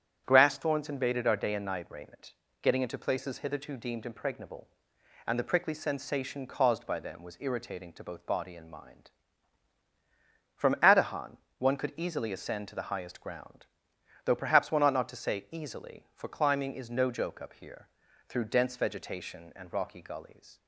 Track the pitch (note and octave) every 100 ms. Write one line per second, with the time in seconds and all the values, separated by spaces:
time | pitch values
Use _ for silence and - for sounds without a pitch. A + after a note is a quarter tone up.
0 | _ _ - C3 C#3+ - D#3+ D3+ D3 C#3
1 | B2 B2 A#2 G#2+ G#2+ G#2 G2+ F#2 E2+ D2+
2 | D2+ - - _ _ _ C3+ B2+ B2 -
3 | - C3 - B2 C#3 C#3 - C3 A#2+ A#2
4 | A#2 - C#3 - G2 E2 - _ _ _
5 | _ - - A#2+ A#2+ F3 E3+ D#3 D#3 C#3
6 | - C#3 C3 C#3+ A2+ - B2+ A2+ - E2+
7 | E2 D#2+ F2 - C#3 B2 - F#2 F2+ -
8 | F#2 F2 - F#2+ F2 E2+ E2 D#2 B1+ B1+
9 | - _ _ _ _ _ _ _ _ _
10 | _ _ _ _ _ _ C3+ C3+ F3 G3+
11 | B2+ F2 A#1 - _ _ C3 C#3 C#3 -
12 | E3+ C#3+ A2+ F#2+ - G#2 G#2 G2 - G2
13 | F2+ - F#2+ E2 - - - _ _ _
14 | _ - - B2 B2+ D3+ - D3+ D3 C3
15 | A#2+ - - G2+ - E3 D3+ - - -
16 | _ _ A2+ - D3 C#3 C3+ C3 A#2 A#2+
17 | B2+ A#2+ F#2 - C#2 - D2 - - _
18 | _ _ _ B2+ A2 B2 B2+ - A2+ G2
19 | - F#2 - E2+ E2+ - F2+ G2+ F2+ F#2
20 | E2+ D#2+ - - - -